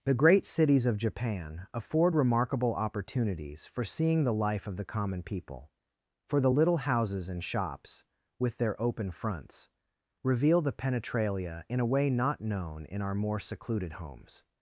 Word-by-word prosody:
The 135 0 +3
great 165 +9 +7
cities 140 -6 +5
of 115 -3 +2
Japan 100 -6 -4
afford 160 +9 +2
remarkable 125 -3 +2
opportunities 100 - -3
for 125 - -5
seeing 160 +7 +2
the 125 - +2
life 105 -1 -1
of 100 -3 -6
the 100 - -5
common 100 -4 -3
people, 80 - -9 0.5
for 145 -1 +2
the 130 -1 +4
little 160 +6 +5
houses 110 - 0
and 90 -1 -6
shops, - - -4 0.3
with 125 -2 -1
their 110 -4 -1
open 115 -4 -1
fronts, 90 - -6 0.5
reveal 145 +7 +4
the 140 -3 0
penetralia 105 -9 -2
in 125 +2 -2
a 120 - +2
way 135 +3 +2
not 130 +4 +1
known 85 -8 -5
in 100 +7 -6
our 100 0 -3
more 105 +1 -1
secluded 100 -7 -4
homes. 75 -9 -12
110 Hz, 160 wpm, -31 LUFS, 95-130 Hz, 0.5 s, great